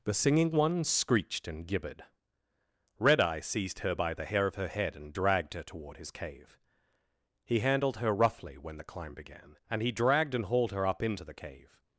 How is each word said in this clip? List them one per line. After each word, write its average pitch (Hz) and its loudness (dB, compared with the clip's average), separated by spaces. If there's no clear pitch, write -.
The 104 0
Singing 156 4
One 160 2
screeched - 0
and 82 -8
gibbered. 80 -4
Red 135 6
Eye 82 2
seized 95 -4
her 92 0
by 82 0
the - -6
hair 101 2
of 95 -2
her 98 -4
head 90 -4
and 76 -14
dragged 92 2
her 85 -8
toward 76 -12
his 82 -12
cave. 71 -12
He 117 2
handled 135 0
her 110 0
roughly 98 2
when 78 -12
the 76 -12
climb 80 -10
began, 76 -18
and 110 -2
he 120 0
dragged 131 2
and 113 0
hauled 117 2
her 98 0
up 95 0
into 107 -2
the 76 -14
cave. 69 -16